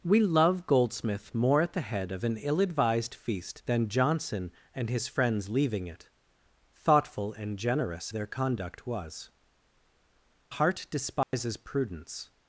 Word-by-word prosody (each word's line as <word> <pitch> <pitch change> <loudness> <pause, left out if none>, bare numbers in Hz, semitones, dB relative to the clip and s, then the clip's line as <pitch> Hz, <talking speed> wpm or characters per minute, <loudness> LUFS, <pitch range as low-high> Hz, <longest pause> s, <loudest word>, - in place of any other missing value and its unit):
We 200 +5 +6
love 175 -2 +5
Goldsmith 115 - +1
more 130 +6 +5
at 170 +1 -1
the 180 - -1
head 100 - -4
of 95 -1 -6
an 115 -1 0
ill 145 - -1
advised 120 - +2
feast 100 -6 -6
than 120 -2 +2
Johnson 125 - 0 0.2
and 120 -4 -4
his 120 0 0
friends 115 -8 +1
leaving 110 -4 0
it, 85 -2 -14 0.7
thoughtful 145 -9 +3
and 105 -2 -7
generous 95 -7 -1
their 110 -2 -4
conduct 120 -7 -3
was. 100 -11 -7 1.2
Heart 175 +5 +1
despises 130 -5 -1
prudence. 110 - -5
120 Hz, 135 wpm, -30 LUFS, 105-145 Hz, 1.2 s, We